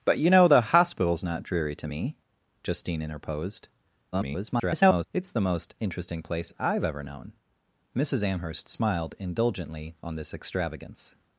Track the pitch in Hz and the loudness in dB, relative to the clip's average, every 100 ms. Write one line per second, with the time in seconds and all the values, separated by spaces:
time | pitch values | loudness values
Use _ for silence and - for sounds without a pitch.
0 | - 87 156 185 180 135 110 170 175 - | 2 2 6 8 8 6 6 4 4 2
1 | 87 85 87 85 - 87 76 73 76 73 | 2 2 0 -4 -2 0 0 -4 -6 -4
2 | 117 - _ _ _ _ - 87 - 80 | -4 -8 _ _ _ _ -4 -4 -2 -4
3 | 78 76 - 76 87 104 - _ _ _ | -4 -6 -6 -4 -4 -8 -12 _ _ _
4 | _ 95 - 78 104 123 92 87 95 87 | _ -4 -2 -4 -2 0 0 6 6 6
5 | 82 90 90 113 95 87 - - 104 90 | 0 -6 -4 0 2 0 -4 -6 -6 -4
6 | 87 82 - 82 92 - 139 214 92 71 | -6 -8 -4 -2 -2 -2 -2 0 -2 -4
7 | 71 69 107 - _ _ _ _ _ 120 | -8 -10 -14 -20 _ _ _ _ _ -2
8 | 143 127 98 92 82 80 - - 110 87 | 0 0 0 0 -4 -6 -6 -2 0 0
9 | 80 - 95 87 120 110 78 78 80 - | -2 -6 -4 0 0 0 -8 -8 -10 -10
10 | 82 78 76 80 - 92 82 73 - - | -8 -6 -6 -8 -4 -2 -2 -4 -12 -10
11 | - - _ | -12 -12 _